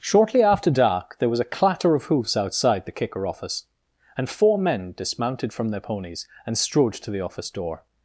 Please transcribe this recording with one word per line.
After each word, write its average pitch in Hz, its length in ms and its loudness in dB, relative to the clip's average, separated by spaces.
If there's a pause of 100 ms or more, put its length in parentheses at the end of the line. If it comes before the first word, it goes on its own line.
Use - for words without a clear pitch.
Shortly 220 380 4
after 202 300 4
dark 117 500 2
there 120 80 2
was 117 140 0
a - 20 0
clatter 180 500 2
of 135 100 0
hoofs 123 340 0
outside 101 480 0
the 90 60 -10
Kicker 98 360 -6
office - 380 -8 (500)
and 131 140 -4
four 208 280 4
men 110 380 -2
dismounted 120 560 -4
from 113 200 -4
their 104 100 -4
ponies 95 500 -8 (180)
and 113 120 -2
strode 131 380 2
to - 140 -12
the 98 120 -4
office - 280 -8
door. 85 360 -8 (180)